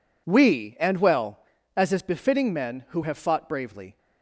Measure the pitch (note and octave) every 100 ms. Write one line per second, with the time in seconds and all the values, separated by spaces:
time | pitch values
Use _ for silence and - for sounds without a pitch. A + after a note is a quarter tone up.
0 | _ _ - G#3+ C4+ C3+ G#2 - E3+ F#3
1 | F#3+ C#3+ G#2+ G2+ _ _ _ - F#3 F#3
2 | - E3+ - C#4 B3+ D#3+ B2 B2+ B2 E3
3 | D3+ D3 F3 D#3 - C#3+ B2 G2+ F#2+ _
4 | _ _